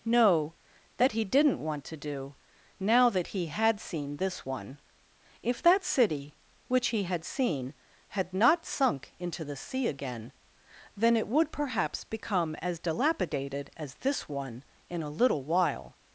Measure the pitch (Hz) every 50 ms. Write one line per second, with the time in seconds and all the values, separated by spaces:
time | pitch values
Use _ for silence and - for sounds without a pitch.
0 | _ 233 233 240 233 208 175 160 151 156 - _ _ _ _ _ _ _ _ -
1 | 240 277 - 226 220 190 - 277 302 294 185 113 135 156 151 147 143 - 160 147
2 | 147 147 147 139 135 139 139 _ _ _ _ _ _ _ _ _ 190 202 226 247
3 | 254 240 196 220 175 - - 196 175 151 143 196 220 226 220 196 - - - 151
4 | 143 139 147 147 185 190 185 - - 135 131 113 98 104 139 - _ _ _ _
5 | _ _ _ _ _ _ - - - 226 240 - - 339 370 403 - - - 285
6 | 233 180 160 143 139 151 - _ _ _ _ _ _ _ 247 254 - - - 208
7 | 190 170 185 165 - - - - 262 226 156 135 123 131 156 _ _ _ _ _
8 | _ _ - 202 180 165 180 190 214 269 339 339 - - - - 277 240 151 135
9 | - - _ _ 180 175 160 - 156 143 143 - - - - 262 262 190 139 139
10 | 143 131 123 113 107 127 _ _ _ _ _ _ _ _ - - - - _ 202
11 | 214 233 233 226 - - 226 302 330 - - - 294 262 233 220 165 151 - -
12 | - _ - 214 - - 214 185 170 156 151 - - 180 175 160 - 170 160 185
13 | 262 311 330 - 202 - - 139 139 139 139 143 139 - _ - 156 135 - _
14 | - 180 - - - - 147 139 139 131 113 127 - _ _ _ _ _ 175 170
15 | 156 147 151 165 240 254 185 143 131 147 165 185 180 151 120 127 - - - _
16 | _ _